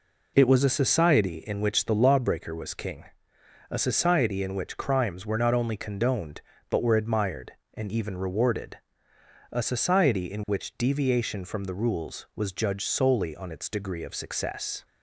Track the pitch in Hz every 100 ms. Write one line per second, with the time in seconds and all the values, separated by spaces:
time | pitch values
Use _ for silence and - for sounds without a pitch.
0 | _ _ _ - 127 131 135 - 131 -
1 | 170 135 95 80 - 101 104 - - 107
2 | 127 139 113 82 - 82 78 - 95 71
3 | - _ _ _ _ - - 117 131 -
4 | 175 175 113 98 95 95 92 - - 135
5 | 113 90 107 110 120 123 117 110 107 101
6 | 120 120 80 - _ _ _ 104 117 110
7 | 110 110 101 71 62 - _ - 107 113
8 | 104 92 92 95 123 87 58 - _ _
9 | _ _ _ - - 123 - 123 - 190
10 | 160 98 90 104 104 98 - _ 123 139
11 | 131 123 - 101 90 104 95 92 117 90
12 | 78 - - - 101 - 107 98 - -
13 | 131 123 87 78 90 80 - 104 101 85
14 | 73 - - - - - - - _ _